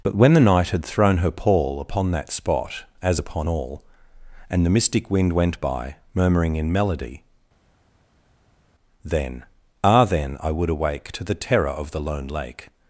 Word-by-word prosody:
But -, -, -2 dB
when 125 Hz, +9 st, +8 dB
the 165 Hz, -, +8 dB
Night 90 Hz, -, +5 dB
had 90 Hz, -4 st, -2 dB
thrown 100 Hz, +2 st, +3 dB
her 90 Hz, -1 st, 0 dB
pall 70 Hz, -1 st, +1 dB
Upon 95 Hz, +5 st, -3 dB
that 80 Hz, -5 st, -5 dB
spot, -, -, -3 dB, 0.2 s
as 90 Hz, -2 st, 0 dB
upon 85 Hz, -2 st, -5 dB
all, 80 Hz, -6 st, -5 dB, 0.7 s
And 90 Hz, -1 st, +1 dB
the -, -, +2 dB
mystic 115 Hz, +2 st, +2 dB
wind 95 Hz, -3 st, +2 dB
went 85 Hz, -1 st, 0 dB
by 65 Hz, +2 st, -5 dB, 0.2 s
Murmuring 85 Hz, -3 st, +2 dB
in 80 Hz, +1 st, -2 dB
melody, 95 Hz, -4 st, -2 dB, 1.8 s
Then, 65 Hz, -3 st, -4 dB, 0.4 s
ah 120 Hz, +5 st, +8 dB
then 75 Hz, -, -3 dB
I 80 Hz, -, -3 dB
would 85 Hz, +2 st, -2 dB
awake 75 Hz, -2 st, -4 dB
To -, -, -8 dB
the -, -, -2 dB
terror -, -, 0 dB
of 75 Hz, 0 st, -9 dB
the 80 Hz, -, -6 dB
lone 75 Hz, -2 st, -6 dB
lake. 70 Hz, -5 st, -9 dB
85 Hz, 170 wpm, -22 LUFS, 75-95 Hz, 1.8 s, when